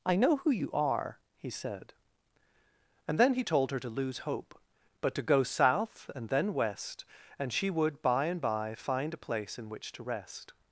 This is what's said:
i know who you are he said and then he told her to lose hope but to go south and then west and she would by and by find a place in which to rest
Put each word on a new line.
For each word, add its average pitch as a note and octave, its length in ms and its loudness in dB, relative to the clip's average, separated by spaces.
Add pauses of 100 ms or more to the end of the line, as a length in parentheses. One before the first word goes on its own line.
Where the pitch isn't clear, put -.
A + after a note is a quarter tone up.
i F3+ 100 4
know C4+ 220 6
who D4 140 2
you F3+ 220 0
are C3 460 0 (180)
he - 120 -8
said - 440 -8 (1120)
and D#3 120 -2
then B3+ 160 6
he B3 100 0
told C3+ 280 2
her C3 80 -2
to B2 100 -6
lose C3 300 -4
hope - 380 -6 (440)
but C#3 140 0
to C#3+ 60 0
go C3+ 220 4
south D3+ 720 0
and A#2 140 -8
then E3+ 240 0
west A2+ 520 -4 (320)
and C3+ 140 -4
she F#3+ 180 0
would D#3 320 0
by C3 240 2
and F3 140 -2
by A2 360 -2
find C3+ 380 -2
a - 40 -10
place A2 400 -4
in A2 120 -10
which - 240 -10
to A#2+ 100 -12
rest A2+ 500 -8 (200)